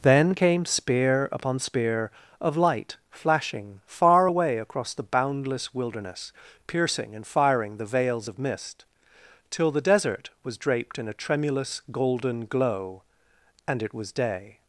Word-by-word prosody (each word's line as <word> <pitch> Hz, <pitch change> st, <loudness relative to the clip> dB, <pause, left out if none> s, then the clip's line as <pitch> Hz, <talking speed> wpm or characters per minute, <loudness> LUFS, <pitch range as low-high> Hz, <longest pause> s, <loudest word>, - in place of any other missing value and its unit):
Then 145 Hz, +7 st, +7 dB
came 175 Hz, -2 st, +4 dB
spear 130 Hz, -3 st, +2 dB
upon 130 Hz, 0 st, -3 dB
spear 115 Hz, -4 st, -1 dB, 0.3 s
of 165 Hz, -2 st, -1 dB
light 170 Hz, -1 st, +2 dB
flashing 105 Hz, -11 st, -1 dB
far 175 Hz, +1 st, +7 dB
away 175 Hz, -8 st, +2 dB
across 115 Hz, +2 st, -6 dB
the -, -, -7 dB
boundless 135 Hz, +3 st, -2 dB
wilderness, 110 Hz, -7 st, -7 dB, 0.4 s
piercing 170 Hz, -11 st, -1 dB
and 110 Hz, -1 st, -13 dB
firing 120 Hz, -6 st, +2 dB
the 115 Hz, -, -7 dB
veils 125 Hz, -1 st, -1 dB
of -, -, -11 dB
mist, 135 Hz, -2 st, -6 dB, 0.7 s
till 160 Hz, -1 st, +1 dB
the 150 Hz, 0 st, 0 dB
desert 200 Hz, +3 st, +2 dB
was 125 Hz, -5 st, -8 dB
draped 120 Hz, +5 st, -2 dB
in 115 Hz, -, -6 dB
a 105 Hz, -, -7 dB
tremulous 145 Hz, -1 st, -2 dB
golden 125 Hz, -2 st, -1 dB
glow, 95 Hz, -7 st, -2 dB, 0.6 s
and 130 Hz, -4 st, -1 dB
it 110 Hz, -, -5 dB
was 110 Hz, -3 st, -8 dB
day. 110 Hz, -5 st, -4 dB
130 Hz, 145 wpm, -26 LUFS, 115-150 Hz, 0.7 s, Then